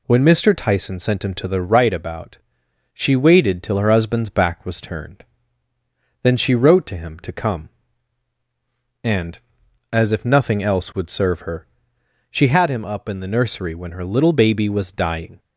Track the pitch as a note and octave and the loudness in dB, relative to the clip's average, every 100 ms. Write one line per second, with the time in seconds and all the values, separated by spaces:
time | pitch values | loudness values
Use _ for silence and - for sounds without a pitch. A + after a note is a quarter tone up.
0 | - B2 C#3+ E3+ G#3+ F#3+ - G2 - F#2 | 2 4 4 4 2 0 -2 -2 -4 -8
1 | - G2+ G2 F#2 F#2+ F#2+ F2+ A2+ B2 F2 | -4 -4 -4 -6 -4 -4 2 2 2 -2
2 | E2 E2 E2+ - _ _ _ _ _ - | -8 -12 -14 -20 _ _ _ _ _ -8
3 | - C3 D3 F3+ A#2 F2+ - G2 G#2 A2+ | 0 2 6 6 4 -2 -2 0 4 2
4 | A2 A#2 A2 - F2 E2+ F2+ - - E2 | 2 -4 -2 0 0 -2 -12 -12 -10 -10
5 | D#2 F#2+ - _ _ _ _ _ _ _ | -12 -20 -20 _ _ _ _ _ _ _
6 | _ _ B2+ B2 - B2 C3+ F#3 - F2 | _ _ 0 2 0 4 6 4 2 -10
7 | E2 D#2+ - - A2+ F#2+ D#2+ _ _ _ | -10 -12 -14 -6 -4 -4 -10 _ _ _
8 | _ _ _ _ _ _ _ _ _ _ | _ _ _ _ _ _ _ _ _ _
9 | A#2 G2+ E2+ - _ _ _ _ _ A2+ | -2 -2 -4 -12 _ _ _ _ _ 0
10 | A2 G#2+ A#2+ C#3 B2 G#2 G2+ F#2+ - F#2+ | 0 0 2 0 2 -2 0 -2 -2 -8
11 | F2 - F#2+ E2+ - E2 _ _ _ _ | -8 -2 0 0 -6 -10 _ _ _ _
12 | _ _ _ - C3+ D#3+ F3 B2 F#2+ G#2 | _ _ _ 0 2 2 2 -2 -6 -8
13 | - F#2+ F#2 A2+ B2 - F2+ E2 F2 F2+ | -6 -8 -2 -2 -2 -4 -8 -8 -12 -8
14 | F2+ A2+ D#3+ D3 A2 G#2+ G#2 G2+ G2 - | -4 2 2 4 2 2 0 -2 -4 -4
15 | E2+ E2 - - _ | -4 -4 -8 -20 _